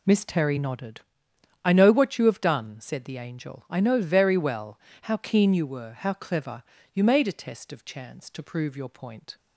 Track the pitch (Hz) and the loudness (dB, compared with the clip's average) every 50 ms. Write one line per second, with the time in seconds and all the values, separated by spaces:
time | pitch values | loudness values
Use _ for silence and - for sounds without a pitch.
0 | _ 196 202 202 - - - 175 151 147 143 143 143 135 127 113 - 113 110 - | _ 4 2 2 2 -4 -2 0 0 0 -2 -2 -4 -6 -6 -8 -12 -16 -16 -20
1 | _ _ _ _ _ _ _ _ _ _ _ _ - 180 180 185 190 202 226 254 | _ _ _ _ _ _ _ _ _ _ _ _ 0 4 6 8 8 8 8 6
2 | 269 - - - 226 226 202 - - 175 151 127 110 107 107 110 - - 151 135 | 2 2 2 2 2 2 2 4 0 0 0 0 -4 -10 -16 -18 -12 -10 -10 -10
3 | 123 - 131 123 120 123 123 120 - 135 - 127 _ _ 170 180 196 240 254 254 | -8 -10 -12 -12 -12 -12 -14 -14 -14 -16 -16 -16 _ _ -2 0 0 2 2 0
4 | 190 151 170 190 196 190 190 185 151 143 120 107 107 107 104 _ _ - - - | 0 2 4 4 4 4 2 0 0 -2 -4 -4 -8 -12 -16 _ _ -20 -20 -18
5 | - - 220 202 - - - 214 208 196 190 175 156 131 135 127 117 113 117 - | -6 -6 -6 -6 -4 0 2 4 4 4 4 2 0 -4 -6 -12 -12 -14 -16 -6
6 | - 196 190 _ - - 180 160 135 127 113 120 _ _ _ _ _ _ _ 196 | -6 -6 -6 _ -6 -4 -4 -4 -4 -6 -12 -12 _ _ _ _ _ _ _ 0
7 | 196 226 254 294 277 214 - - - - 120 - - - 143 117 _ - - 139 | 2 2 4 2 0 -2 -6 -8 -14 -14 -14 -14 -16 -18 -18 -16 _ -16 -16 -14
8 | 127 120 120 123 - - - - 147 - - 165 156 147 131 143 135 123 _ - | -16 -16 -18 -20 -20 -16 -16 -16 -16 -8 -6 -4 -4 -4 -6 -10 -12 -12 _ -14
9 | - 120 110 107 _ - - _ _ _ _ | -16 -14 -14 -16 _ -20 -20 _ _ _ _